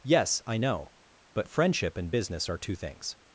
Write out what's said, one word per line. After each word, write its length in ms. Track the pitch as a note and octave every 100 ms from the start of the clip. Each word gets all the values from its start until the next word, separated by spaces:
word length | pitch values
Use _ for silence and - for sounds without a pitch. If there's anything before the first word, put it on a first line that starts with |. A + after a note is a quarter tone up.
"Yes, 380 | B2+ D#3+ G2+ - -
I 120 | A2+
know. 340 | C3 F2+ C#2+ - - - -
But 140 | - -
friendship 500 | - F3+ - F2 -
and 140 | F2
business 380 | A#2+ F#2+ E2+ -
are 100 | E2+
two 180 | -
things. 420 | F#2 E2 C#2 - - _